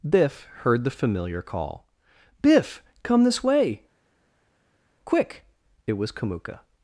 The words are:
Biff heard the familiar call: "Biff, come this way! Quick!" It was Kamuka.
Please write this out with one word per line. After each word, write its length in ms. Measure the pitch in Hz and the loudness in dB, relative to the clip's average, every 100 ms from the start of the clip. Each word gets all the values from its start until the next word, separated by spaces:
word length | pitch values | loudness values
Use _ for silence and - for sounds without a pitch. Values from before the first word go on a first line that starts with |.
| 151 | 2
Biff 400 | 185 143 - - - | 2 2 -2 -20 -4
heard 220 | 127 117 | 0 2
the 60 | 139 | 0
familiar 540 | - 123 95 87 87 | -2 -2 -2 -4 -8
call: 420 | - 90 76 - _ _ _ _ _ _ | -6 -8 -6 -10 _ _ _ _ _ _
"Biff, 400 | 285 302 - - _ _ | 4 4 2 -14 _ _
come 200 | - 240 | 0 2
this 200 | 247 240 | 2 0
way! 400 | 254 294 196 101 _ _ _ _ _ _ _ _ _ _ _ _ - | 0 0 0 -4 _ _ _ _ _ _ _ _ _ _ _ _ -2
Quick!" 380 | 339 - - _ _ _ _ - | -2 -2 -8 _ _ _ _ -6
It 60 | |
was 180 | 101 107 | -4 -6
Kamuka. 480 | - 107 85 - 87 _ _ | -6 -8 -8 -12 -18 _ _